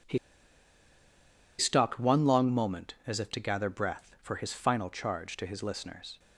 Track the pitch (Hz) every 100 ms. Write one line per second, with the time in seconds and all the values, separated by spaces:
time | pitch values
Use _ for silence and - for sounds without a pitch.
0 | _ - _ _ _ _ _ _ _ _
1 | _ _ _ _ _ - - 143 113 -
2 | 120 143 143 127 127 123 107 85 - -
3 | - 107 107 - 107 101 101 92 101 82
4 | - - - 110 - - - 120 90 -
5 | 117 87 90 - 92 101 104 95 90 -
6 | - - _